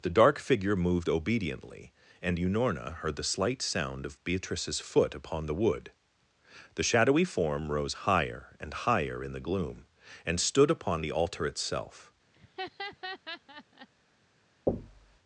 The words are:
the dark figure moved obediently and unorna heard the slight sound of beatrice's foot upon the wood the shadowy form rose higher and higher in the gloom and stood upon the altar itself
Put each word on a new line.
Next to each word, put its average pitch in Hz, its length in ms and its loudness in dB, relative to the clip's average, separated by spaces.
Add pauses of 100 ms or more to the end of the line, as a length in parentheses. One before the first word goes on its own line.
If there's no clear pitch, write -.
the 92 60 0
dark 113 300 6
figure 101 360 2
moved 87 320 2
obediently 78 840 -2 (300)
and 90 160 0
unorna 90 560 0
heard 78 220 -4
the - 140 -4
slight 113 320 0
sound 67 440 -4
of - 180 -12
beatrice's 85 560 -4
foot - 340 2
upon 78 320 -6
the 78 80 -2
wood 90 380 0 (840)
the 98 80 -2
shadowy 139 420 4
form 78 440 -2
rose 73 380 -2
higher 67 540 0
and - 120 -12
higher 69 480 0
in 67 120 -8
the 67 100 -8
gloom 80 420 -4 (400)
and 85 140 0
stood 143 300 6
upon 87 320 0
the 78 140 -4
altar 80 340 0
itself - 680 -6 (3250)